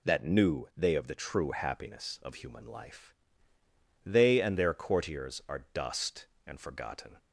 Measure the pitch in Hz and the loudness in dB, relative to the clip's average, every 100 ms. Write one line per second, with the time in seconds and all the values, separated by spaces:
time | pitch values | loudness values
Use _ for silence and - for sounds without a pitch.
0 | - 78 67 98 98 69 60 - 87 76 | 2 2 4 6 6 2 -6 0 2 2
1 | 71 - - 104 76 - 71 65 - - | -2 -10 -2 0 0 -2 -4 -4 -10 -12
2 | - - - - - 113 113 113 117 - | -12 -10 -12 -12 -14 -16 -14 -14 -16 -20
3 | - _ _ _ _ _ _ _ _ _ | -20 _ _ _ _ _ _ _ _ _
4 | 98 110 123 123 101 92 87 82 - 92 | 2 6 8 6 4 2 2 0 0 0
5 | 85 71 65 - - 71 - - 64 - | 0 -8 -8 -12 -10 -12 -8 -6 -6 -6
6 | - - - _ - 71 - 65 57 52 | -6 -8 -20 _ -16 -12 -12 -10 -10 -12
7 | 53 55 _ | -16 -20 _